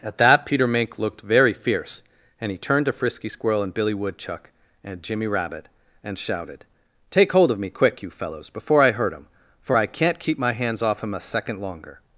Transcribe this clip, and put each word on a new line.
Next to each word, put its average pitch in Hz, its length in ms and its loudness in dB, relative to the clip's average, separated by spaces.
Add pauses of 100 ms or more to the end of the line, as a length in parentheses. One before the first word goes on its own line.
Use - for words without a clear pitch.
At 107 140 -10
that, 127 280 6
Peter 131 220 0
Mink 120 300 -2
looked 107 240 -4
very 113 320 4
fierce. - 500 -4 (360)
And 107 120 -6
he 95 60 -8
turned 139 300 0
to 131 60 -2
Frisky - 360 -4
Squirrel 107 320 -2
and 95 120 -6
Billy 107 200 -2
Woodchuck 98 560 -8 (340)
and 92 200 -12
Jimmy 110 240 -4
Rabbit 85 400 -4 (360)
and 101 140 -8
shouted: 85 480 -8 (460)
"Take 190 200 4
hold 175 200 6
of 104 80 -2
me, 98 100 -6
quick, - 320 2
you 92 80 -10
fellows 80 400 -10
before - 320 2
I 131 100 6
hurt 104 220 -2
him! 73 140 -18 (340)
For 127 160 0
I 110 120 4
can't 165 320 -2
keep 156 200 -2
my 123 140 0
hands 113 280 -4
off 110 220 -2
him 104 100 -6
a 92 60 -6
second 107 400 -6
longer!" 87 400 -12 (180)